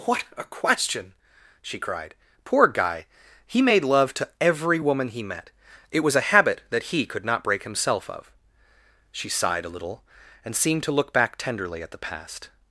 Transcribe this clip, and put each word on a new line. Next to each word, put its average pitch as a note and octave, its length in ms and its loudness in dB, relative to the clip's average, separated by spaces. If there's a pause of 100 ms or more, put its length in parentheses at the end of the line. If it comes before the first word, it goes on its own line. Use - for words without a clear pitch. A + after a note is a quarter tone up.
"What A#3+ 200 0 (120)
a - 60 -8
question!" - 680 0 (480)
she - 160 -10
cried. E2 380 -8 (280)
"Poor C4 240 4
Guy, F2+ 380 -4 (400)
he A#3+ 160 0
made A3+ 220 4
love C3+ 320 4
to - 140 -6 (100)
every E3 400 2
woman C#3 320 0
he A#2 120 -8
met. F2+ 280 -10 (420)
It D#3 80 2
was D3+ 160 2
a C3+ 60 6
habit D#3 500 4
that A#2 140 -2
he C#3 220 -2
could F#2+ 180 -8
not A2+ 200 -2
break G2+ 200 -2
himself A2 480 -2
of." - 200 -14 (800)
She - 180 -10
sighed F2 360 0
a E2+ 60 -8
little, F2 320 -10 (420)
and A#2 100 -8
seemed D#3+ 280 2
to D3+ 100 -2
look C#3+ 200 0
back A#2+ 260 4
tenderly F#2 440 -6
at D#2+ 100 -12
the - 60 -16
past. - 520 -12 (200)